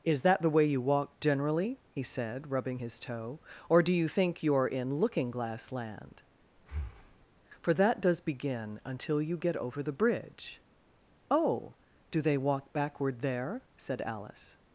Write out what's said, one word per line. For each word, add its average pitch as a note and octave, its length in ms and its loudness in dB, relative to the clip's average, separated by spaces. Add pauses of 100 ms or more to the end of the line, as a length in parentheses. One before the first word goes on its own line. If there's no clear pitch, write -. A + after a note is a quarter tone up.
"Is D3 200 2
that F#3 180 6
the D#3+ 80 4
way D3+ 160 6
you C#3 160 2
walk C#3+ 380 0
generally?" D3+ 600 0 (100)
he C3+ 140 -6
said, B2 460 -6
rubbing C3 300 -2
his A#2+ 220 -8
toe," A#2 400 -8 (280)
or E3+ 160 8
do F3 80 2
you E3+ 160 2
think F3 380 0
you're C#3 240 4
in C3 280 -2
Looking D3+ 360 0
glass A#2 400 -6
Land? A#2 520 -10 (1400)
For E3+ 120 2
that G3 280 2
does F3 180 4
begin A#2+ 680 -4
until D3 360 -2
you E3 160 -4
get E3+ 180 -2
over B2 260 -6
the C#3+ 100 -4
bridge." - 680 -2 (680)
"Oh, C4+ 420 0 (380)
do D#3 100 0
they C#3+ 160 2
walk C#3 340 0
backward C#3+ 500 -4
there?" C#3 420 -4 (120)
said - 260 -6
Alice. - 560 -10 (160)